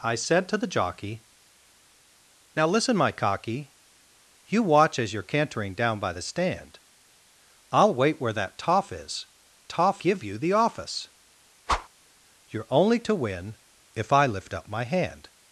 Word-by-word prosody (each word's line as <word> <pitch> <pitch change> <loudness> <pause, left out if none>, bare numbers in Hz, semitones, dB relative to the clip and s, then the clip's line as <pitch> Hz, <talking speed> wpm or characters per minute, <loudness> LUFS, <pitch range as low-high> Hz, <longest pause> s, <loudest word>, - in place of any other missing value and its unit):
'I 115 0 0
said 165 +11 +2
to 215 - +1
the 245 - -3
jockey, 105 - -4 1.3
'Now, 155 +1 +4
listen, 225 +5 +3
my 135 - +3
cocky, 115 +9 -4 0.7
You 220 +5 +1
watch 155 -3 +6
as 115 -5 -2
you're 105 -3 -8
cantering 115 -10 -2
down 115 +1 0
by 95 -3 -3
the 90 - -11
stand, 175 - -4 0.9
I'll - - +7
wait 140 +5 +2
where 115 -3 -1
that 95 -4 -5
toff - - +1
is - - -8 0.4
toff 185 +2 +1
give 190 +3 0
you 100 +1 -9
the 175 +5 0
office, 225 +1 0 1.4
You're - - -9
only 235 +2 +5
to 215 -1 0
win 105 - -6 0.4
if 110 +3 -3
I 140 +1 +7
lift 95 -7 -7
up - - -9
my 110 +3 -5
hand.' 175 +7 -3
135 Hz, 150 wpm, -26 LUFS, 110-180 Hz, 1.4 s, I'll